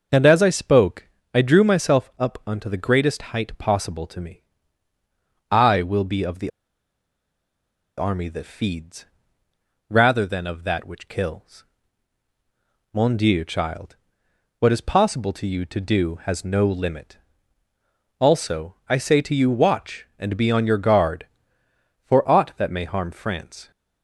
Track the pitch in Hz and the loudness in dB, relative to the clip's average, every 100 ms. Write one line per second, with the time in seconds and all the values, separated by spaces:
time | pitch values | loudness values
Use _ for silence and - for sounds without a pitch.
0 | _ 135 143 165 196 - - 139 90 - | _ 4 6 6 4 0 4 4 4 -4
1 | _ _ _ 123 127 170 214 185 - 135 | _ _ _ -2 4 4 4 2 2 0
2 | - - 127 - - 107 104 98 107 127 | 0 -6 -6 -6 -8 -8 -6 -6 0 2
3 | 143 - - 113 110 - - 101 - 82 | 0 -4 -10 -8 -8 -6 -2 -2 -2 -10
4 | 82 - 85 90 _ _ _ _ _ _ | -12 -12 -14 -16 _ _ _ _ _ _
5 | _ _ _ _ _ 107 123 98 90 101 | _ _ _ _ _ 2 4 2 0 -2
6 | 95 98 90 90 101 _ _ _ _ _ | -2 -4 -4 -6 -10 _ _ _ _ _
7 | _ _ _ _ _ _ _ _ _ - | _ _ _ _ _ _ _ _ _ -8
8 | 95 92 85 80 76 - 107 85 80 - | -4 -4 -6 -10 -14 -6 -6 -6 -12 -20
9 | _ _ _ _ _ _ _ _ _ 110 | _ _ _ _ _ _ _ _ _ 2
10 | 120 120 98 92 87 85 90 85 - 107 | 4 2 -4 -4 -6 -8 -6 -6 -6 -18
11 | - - 90 80 _ - _ _ _ _ | -10 -6 -6 -8 _ -20 _ _ _ _
12 | _ _ _ _ _ _ _ _ _ 104 | _ _ _ _ _ _ _ _ _ -2
13 | 120 113 107 90 80 - 80 87 92 _ | 0 2 2 2 -2 -6 -6 -8 -16 _
14 | _ _ _ _ _ _ 117 117 - 185 | _ _ _ _ _ _ 0 0 0 2
15 | 208 135 98 95 101 92 90 107 92 104 | 2 -2 -8 -6 -6 -4 -4 -8 0 0
16 | 87 85 - 90 92 98 101 92 90 76 | 0 -4 -6 -6 -2 0 0 0 -6 -8
17 | - - _ _ _ _ _ _ _ _ | -16 -20 _ _ _ _ _ _ _ _
18 | _ _ 135 160 - 80 80 _ - 131 | _ _ 2 2 -2 -8 -8 _ -4 -4
19 | - 147 147 143 127 120 175 165 - - | 2 0 2 0 0 2 2 0 -8 -20
20 | - _ 101 101 117 113 113 107 107 107 | -20 _ -6 -2 0 0 0 0 4 4
21 | 82 80 - _ _ _ _ _ _ _ | 2 -4 -16 _ _ _ _ _ _ _
22 | _ 131 - 170 - - 104 90 85 98 | _ 0 4 0 0 -6 -6 -4 -6 -6
23 | 87 - 110 87 - - - _ _ _ | -6 -8 -8 -8 -12 -20 -20 _ _ _